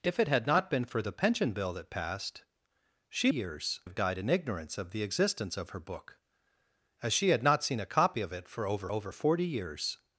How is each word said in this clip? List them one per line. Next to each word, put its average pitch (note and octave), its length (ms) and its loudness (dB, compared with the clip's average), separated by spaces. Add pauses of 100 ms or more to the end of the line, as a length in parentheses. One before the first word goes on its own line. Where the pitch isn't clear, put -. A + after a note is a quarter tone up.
If F3 160 0
it G#3+ 80 4
had B2 200 2
not E3 220 4
been B2+ 160 2
for A#2 160 0
the G2+ 100 -2
pension F#3+ 420 2
bill F#2+ 200 -2
that F2 160 -8
passed, F2+ 540 -6 (640)
she - 240 0
years F#2 560 -2
have F#2 100 -14
died F#2+ 240 2
in G2 120 -2
ignorance C3 480 0
of F#2 140 -6
the G#2+ 120 -2
existence G#2 540 -2
of F2+ 140 -6
her F#2+ 80 -8
book, - 400 -12 (800)
as A#2 120 0
she F#3+ 160 2
had B2 140 4
not D3 200 4
seen A#2+ 160 -2
a G2 60 -4
copy D#3+ 360 2
of F2 120 -4
it F2+ 140 -10
for A2+ 180 -6
over G2 240 -2
over G2+ 240 -4
forty E3+ 340 0
years. F#2+ 520 -4 (220)